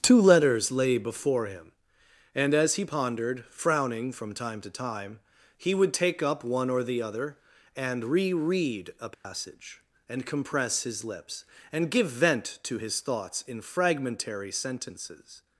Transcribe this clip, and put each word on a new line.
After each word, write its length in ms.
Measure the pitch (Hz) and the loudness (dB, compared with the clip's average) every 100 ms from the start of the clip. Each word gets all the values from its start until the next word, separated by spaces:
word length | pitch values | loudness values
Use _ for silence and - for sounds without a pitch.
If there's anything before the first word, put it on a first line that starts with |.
Two 180 | - 247 | 10 10
letters 520 | 190 175 147 113 - | 10 10 8 2 0
lay 260 | 131 131 120 | 0 2 2
before 480 | 110 - 143 127 | 0 -4 -2 0
him, 280 | 107 92 80 _ _ _ _ _ _ | -2 -10 -18 _ _ _ _ _ _
and 200 | 135 143 | -2 2
as 220 | 147 160 | 4 2
he 100 | - | 0
pondered, 600 | 196 151 127 113 117 127 - | -2 -2 -2 -2 -4 -4 -10
frowning 640 | - 170 151 131 113 127 | -2 0 2 0 -2 -6
from 220 | - 107 | -8 -10
time 280 | 101 117 110 | -8 -8 -8
to 80 | 98 | -12
time, 500 | - 127 107 101 110 _ _ _ _ | -8 -8 -8 -10 -14 _ _ _ _
he 160 | 185 | -2
would 200 | 190 190 | 4 2
take 300 | - 180 175 | 4 0 2
up 220 | 147 139 | -2 0
one 260 | 120 127 127 | -2 0 2
or 140 | 127 | 0
the 180 | 120 120 | 0 -2
other 360 | 113 110 147 139 _ - _ 135 | -2 -4 -6 -8 _ -20 _ -6
and 280 | 131 123 | -4 -2
re 280 | 113 170 190 | 0 2 2
read 600 | 175 156 185 151 107 87 - | 0 0 0 0 -4 -10 -12
a 100 | 113 | -12
passage, 720 | - 98 90 - - - - _ _ - | -12 -12 -10 -12 -14 -20 -20 _ _ -10
and 180 | 127 127 | -10 -4
compress 580 | 147 135 143 123 - | -4 -2 -2 0 -2
his 200 | 123 107 | -4 -6
lips 400 | 117 90 - - - - - | -8 -10 -12 -16 -16 -20 -8
and 180 | 156 165 | -2 0
give 200 | 247 185 | 2 0
vent 500 | 120 165 127 - - | 2 2 2 -4 -12
to 140 | - 113 | -8 -6
his 240 | 110 - | -4 -6
thoughts 420 | - 117 95 - | -4 -4 -4 -10
in 180 | - 117 | -8 -12
fragmentary 920 | - - 180 151 127 110 - 104 101 | -6 0 2 2 -2 -4 -6 -6 -6
sentences. 920 | - 135 123 - 90 - 82 - - _ | -6 -6 -6 -10 -12 -16 -16 -20 -20 _